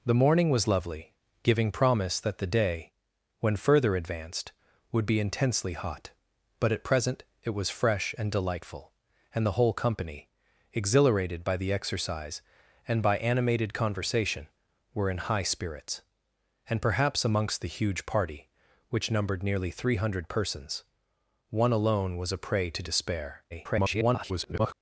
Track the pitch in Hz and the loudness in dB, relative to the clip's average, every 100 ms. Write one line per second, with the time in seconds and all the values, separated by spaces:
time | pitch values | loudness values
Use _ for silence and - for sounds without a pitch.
0 | 123 120 135 165 170 123 107 95 87 78 | 2 4 6 6 4 2 4 2 0 -10
1 | - _ _ _ - 110 110 - 131 113 | -12 _ _ _ 2 2 0 2 2 4
2 | 92 - 107 - 92 113 101 82 80 _ | 0 -2 -4 -4 0 2 2 -2 -8 _
3 | _ _ _ _ 110 104 - 147 123 92 | _ _ _ _ 0 2 4 4 4 0
4 | 85 82 82 - - _ _ _ _ 113 | -2 -10 -8 -10 -10 _ _ _ _ -2
5 | 107 107 104 - 131 113 95 85 87 76 | 2 0 0 0 0 0 -4 -6 -8 -8
6 | - _ _ _ _ _ 113 - - 131 | -14 _ _ _ _ _ 0 0 2 2
7 | 127 127 - _ - 101 95 - 120 101 | 2 -6 -14 _ -6 -2 -4 0 0 2
8 | - - 107 101 92 87 - 73 - _ | -4 -4 -2 0 0 -4 -8 -16 -16 _
9 | _ _ _ 117 107 95 117 - 120 110 | _ _ _ 0 0 4 2 4 -2 -2
10 | 85 73 - _ _ _ _ 117 101 127 | -6 -8 -18 _ _ _ _ -4 4 6
11 | 143 104 92 85 87 92 95 98 - 92 | 6 4 0 -4 -2 -2 0 -2 -2 -6
12 | - 80 76 - _ _ _ _ - 113 | -4 -6 -8 -12 _ _ _ _ -2 2
13 | 104 101 113 127 123 117 110 - 110 95 | 2 2 2 2 2 2 0 0 -2 -2
14 | - 117 104 - 76 _ _ _ _ 107 | -2 0 0 -4 -10 _ _ _ _ -2
15 | 98 90 - 107 92 - 87 71 - - | -2 -2 -2 -2 0 -4 -6 -8 -10 -12
16 | _ _ _ _ _ _ - 113 117 98 | _ _ _ _ _ _ -4 0 0 2
17 | 143 - 113 107 107 - 87 - 107 92 | 2 2 2 2 0 -4 -8 -2 -2 -2
18 | - 107 87 90 _ _ _ _ _ 117 | -2 -2 0 -6 _ _ _ _ _ -4
19 | - 110 101 95 98 98 90 - 123 110 | 0 0 0 -2 0 0 -2 -2 -2 0
20 | 110 92 78 - 98 - 69 - _ _ | 0 -2 -2 -2 -2 -6 -10 -12 _ _
21 | _ _ _ _ _ 107 120 113 107 107 | _ _ _ _ _ 0 2 4 2 2
22 | 95 87 90 92 - 104 90 - 82 - | 0 -4 -4 -6 -2 -2 0 -4 -4 -4
23 | - 85 73 - _ 82 - 110 98 104 | -2 -6 -6 -12 _ -14 -2 0 2 2
24 | 113 123 - 90 - 90 110 - | 2 0 -2 -6 -4 -2 -2 -2